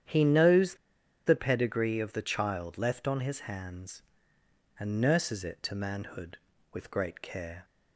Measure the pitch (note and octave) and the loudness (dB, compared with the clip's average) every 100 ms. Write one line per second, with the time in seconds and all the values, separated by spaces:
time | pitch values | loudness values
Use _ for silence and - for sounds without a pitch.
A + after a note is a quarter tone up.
0 | - D#3 D3 D3+ E3+ F3+ F#3 - _ _ | 0 4 6 8 8 8 4 -4 _ _
1 | _ _ - D#3+ C3+ B2 A#2+ A#2 A2+ A2 | _ _ 2 2 2 0 2 0 0 0
2 | G#2+ A2 - - G#2 F#2+ E2+ F2+ A#2 - | -4 -6 -6 -2 -2 -2 -6 -4 -4 -2
3 | C#3 C3+ B2+ C#3 - G2 F#2 F2+ F#2 - | -4 -4 -4 -6 -8 -10 -10 -12 -14 -18
4 | _ _ _ _ _ _ _ - G#2 G#2+ | _ _ _ _ _ _ _ -10 -4 0
5 | B2+ E3 - G#2 F2+ - - G2+ G2+ G2+ | 2 2 0 -6 -8 -8 -8 -6 -4 -6
6 | G2 - E2+ - _ _ _ F#2+ - G#2 | -8 -12 -14 -16 _ _ _ -12 -6 -4
7 | F2+ - - F#2+ E2+ F2 - _ _ | -4 -8 -12 -10 -10 -12 -20 _ _